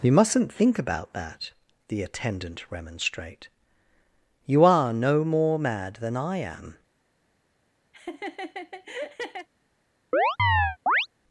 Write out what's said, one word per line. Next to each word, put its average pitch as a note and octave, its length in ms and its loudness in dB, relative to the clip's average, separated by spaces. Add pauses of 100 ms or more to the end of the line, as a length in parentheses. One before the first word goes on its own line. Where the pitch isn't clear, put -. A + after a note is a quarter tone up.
"You B2 100 6
mustn't A3 400 4
think A#3 280 2
about F2+ 340 -4
that," - 380 -10 (360)
the G#2+ 140 -4
attendant F2+ 720 -8
remonstrate. E2 800 -10 (960)
"You C#3+ 180 6
are D#3+ 300 6
no C3+ 300 2
more D#3+ 360 0
mad A2 420 -4
than A#2 160 -4
I E3+ 200 -4
am." E2 400 -10 (4000)